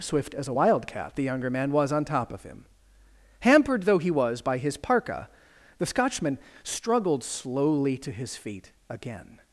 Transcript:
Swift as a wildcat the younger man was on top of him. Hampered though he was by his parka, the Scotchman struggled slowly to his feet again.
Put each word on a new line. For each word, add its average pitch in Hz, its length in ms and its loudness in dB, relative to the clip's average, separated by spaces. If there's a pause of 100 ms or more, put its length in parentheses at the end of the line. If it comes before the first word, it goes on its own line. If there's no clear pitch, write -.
Swift - 320 -2
as 139 140 -6
a 131 60 -6
wildcat 127 640 0
the 143 60 -2
younger 131 280 -2
man 131 220 -2
was 143 200 2
on 151 120 0
top 135 280 -4
of 101 100 -16
him. 62 220 -18 (760)
Hampered 262 440 6
though 196 140 6
he 170 120 0
was 123 300 2
by 131 180 0
his 139 180 -2
parka, - 520 0 (500)
the 175 80 -2
Scotchman 175 520 0 (240)
struggled 202 600 0
slowly 139 760 0
to 135 120 -10
his 127 260 -8
feet 101 360 -12 (160)
again. 113 520 -12 (120)